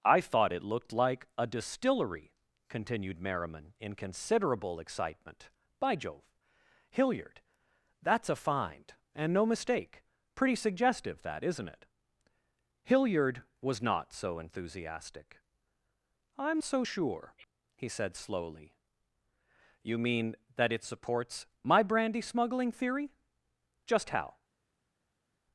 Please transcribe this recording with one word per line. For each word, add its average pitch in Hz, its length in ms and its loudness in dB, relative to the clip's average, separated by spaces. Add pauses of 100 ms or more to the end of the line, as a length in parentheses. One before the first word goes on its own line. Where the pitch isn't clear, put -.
"I 135 160 8
thought 104 340 2
it 87 100 -4
looked 107 280 -4
like 127 360 0 (100)
a 120 80 0
distillery," 117 880 -2 (360)
continued 101 500 -4
Merriman 85 600 -4
in 104 160 -8
considerable 104 840 -2
excitement. - 720 -8 (280)
"By 269 160 0
Jove! 90 320 -10 (640)
Hilliard, 233 520 0 (600)
that's 214 280 2
a 156 60 2
find 113 600 -2 (180)
and 156 180 -2
no 196 140 4
mistake! 226 580 -2 (300)
Pretty 262 220 2
suggestive, 208 680 0
that, 78 220 -6
isn't 160 240 -2
it?" - 180 -16 (960)
Hilliard 170 600 4 (180)
was 127 180 -2
not 104 320 0
so 87 280 -4
enthusiastic. 82 1000 -10 (960)
"I'm 311 280 0
so 254 240 0
sure," 135 540 -2 (400)
he 123 120 -8
said 101 280 -4
slowly. 82 580 -6 (1120)
"You 110 120 0
mean 117 380 0 (220)
that 120 160 4
it 113 100 -2
supports - 640 -6 (160)
my 185 220 6
brandy 220 360 0
smuggling 240 520 0
theory? 262 380 -2 (760)
Just - 240 2
how?" 90 280 -4 (1160)